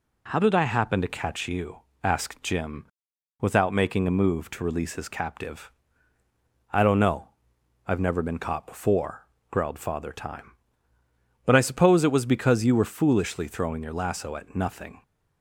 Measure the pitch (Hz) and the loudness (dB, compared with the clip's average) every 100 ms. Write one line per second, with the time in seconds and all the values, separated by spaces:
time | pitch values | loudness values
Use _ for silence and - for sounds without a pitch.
0 | _ _ - 151 214 185 147 117 110 101 | _ _ -6 0 2 2 2 0 0 0
1 | 90 - 82 - - 90 85 - _ _ | -2 -4 -6 -6 -6 -6 -6 -12 _ _
2 | 95 82 - - - 90 80 76 - _ | -2 0 -2 -10 -4 -4 -4 -10 -16 _
3 | _ _ _ _ 104 104 92 98 95 101 | _ _ _ _ 2 4 4 2 2 2
4 | 92 90 98 82 78 - 85 82 85 - | 0 2 2 0 -6 -6 -4 -2 -4 -8
5 | 76 - 80 - 78 78 - _ _ _ | -10 -8 -8 -8 -12 -12 -20 _ _ _
6 | _ _ _ _ _ _ _ 101 104 101 | _ _ _ _ _ _ _ 4 4 6
7 | 104 76 - _ _ _ _ _ - 90 | 4 0 -10 _ _ _ _ _ -6 -2
8 | 92 87 82 82 - 78 - - - 95 | 0 0 -4 -6 -6 -6 -8 -4 0 2
9 | 73 - _ _ _ 95 78 - - 76 | 0 -12 _ _ _ -4 -4 -6 -6 -6
10 | 76 - 78 73 - _ _ _ _ _ | -8 -12 -12 -12 -18 _ _ _ _ _
11 | _ _ _ _ - 127 127 - 180 180 | _ _ _ _ 4 4 4 4 6 6
12 | 151 135 120 123 131 117 117 120 104 - | 4 2 2 2 4 4 4 4 2 0
13 | 160 117 87 - 78 - 85 80 78 80 | 2 2 0 -6 -8 -4 -4 -4 -6 -6
14 | 90 85 76 76 - 90 90 - 82 - | -4 -6 -8 -12 -8 -4 -4 -6 -18 -18
15 | _ _ _ _ | _ _ _ _